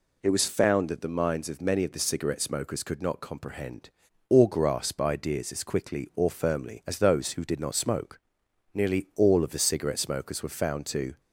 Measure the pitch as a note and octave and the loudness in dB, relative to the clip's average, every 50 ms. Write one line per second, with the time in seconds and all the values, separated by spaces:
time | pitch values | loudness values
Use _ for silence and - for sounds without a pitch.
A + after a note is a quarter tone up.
0 | _ _ _ _ - G2 F#2+ F#2+ - - - - A2+ G#2 G2+ G2 F2+ D#2+ E2+ D#2+ | _ _ _ _ 0 2 2 2 0 0 2 2 4 4 4 2 0 -2 -6 -6
1 | - E2 E2+ E2+ E2+ E2+ E2 D#2+ D#2 E2+ D#2 - E2+ F#2 G2 G2 F#2 D#2+ - D2 | -6 -6 -2 0 0 0 -2 -4 -6 -8 -10 -4 -2 0 0 0 0 -2 -4 -4
2 | - - - D2+ D#2+ C#2+ C2+ - - - - C#2+ C#2 - D2 C#2+ - - E2 C#2+ | -4 -2 -2 -2 -2 -4 -4 -4 -4 -4 -4 -6 -6 -6 -8 -10 -6 -8 -8 -4
3 | F2+ F2 - - - - D#2 C#2+ - C#2 - - C#2+ B1+ B1 A1+ - - _ _ | -4 -4 -4 -6 -8 -12 -12 -10 -10 -12 -10 -10 -10 -10 -10 -14 -18 -20 _ _
4 | _ _ _ _ _ _ B2 C3 A#2+ G#2 E2 D#2+ D#2 D2 C2+ B1 - - - - | _ _ _ _ _ _ 8 8 8 8 4 2 2 2 2 0 -4 -6 -4 -2
5 | C#2+ D2+ D2 C#2 - D#2 D2 C2 A#1+ - - - - - - D#3+ - - D2 C#2+ | -2 -2 -2 -2 -2 -4 -4 -2 -4 -6 -8 -8 -8 -2 -4 -4 -4 -2 -6 -6
6 | C2 - _ - F2 E2+ - - - E2 D#2 C#2+ B1+ A#1 - - _ - - - | -6 -6 _ 0 0 0 2 0 0 0 0 -2 -4 -10 -14 -12 _ -8 -2 2
7 | G#2 G2 F2 C#2+ C#2 - - - E2 - E2 D2 D#2 D2 - - - B2 A2 - | 4 4 4 4 0 -4 -6 -6 -4 -4 -4 -4 -4 -4 -2 -2 0 0 -2 -2
8 | - - - _ _ _ _ _ _ _ _ _ _ _ _ G2+ G2+ F#2+ F#2 F#2+ | -4 -8 -16 _ _ _ _ _ _ _ _ _ _ _ _ 0 0 2 2 0
9 | - _ _ - G#2+ G2+ F#2+ F2 D#2+ D2 - D2 - - D#2+ D2+ D2 D2 C2+ - | -2 _ _ 4 6 6 8 6 4 0 0 0 0 0 0 0 -2 -2 -2 -2
10 | - - C#2 C2+ - - - - - D2+ - - F2+ D#2+ D2 D2 D2 - - D2 | -4 -2 -4 -4 -4 -6 -8 -8 -8 -8 -4 -2 -2 -2 -2 -4 -6 -4 -4 -4
11 | C2+ C2 C#2+ _ _ _ | -4 -4 -8 _ _ _